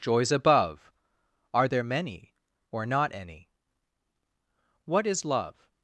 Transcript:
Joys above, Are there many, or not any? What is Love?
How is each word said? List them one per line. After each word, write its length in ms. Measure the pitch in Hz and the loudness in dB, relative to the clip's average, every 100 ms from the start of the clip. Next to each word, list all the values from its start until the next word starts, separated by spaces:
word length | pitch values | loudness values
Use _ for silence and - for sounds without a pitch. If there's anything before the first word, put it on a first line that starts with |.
Joys 300 | - 117 120 | 2 0 2
above, 600 | 143 156 139 87 73 - _ _ _ _ _ _ | 2 4 4 4 -6 -20 _ _ _ _ _ _
Are 140 | 120 131 | 0 2
there 160 | 127 | 0
many, 500 | 120 135 175 90 - _ _ _ _ | -2 -4 -6 -12 -18 _ _ _ _
or 140 | 113 113 | -6 -2
not 280 | 135 147 | 0 -2
any? 360 | 98 90 78 85 _ _ _ _ _ _ _ _ _ _ _ _ _ - | -4 -14 -18 _ _ _ _ _ _ _ _ _ _ _ _ _ _ -2
What 200 | 180 214 | -2 0
is 200 | 196 156 | -4 -2
Love? 420 | 127 85 _ _ _ | -2 -2 _ _ _